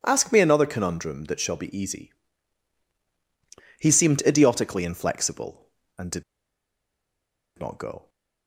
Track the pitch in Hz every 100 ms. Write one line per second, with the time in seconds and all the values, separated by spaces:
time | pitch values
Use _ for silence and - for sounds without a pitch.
0 | - 269 - 220 170 147 143 117 92 82
1 | 82 71 78 - - 85 87 98 98 -
2 | - _ _ _ _ _ _ _ _ _
3 | _ _ _ _ _ - _ _ 156 143
4 | 165 139 127 147 135 - 117 95 87 87
5 | 82 - - - - - _ _ _ -
6 | 90 87 - _ _ _ _ _ _ _
7 | _ _ _ _ _ _ - - 58 -
8 | _ _ _ _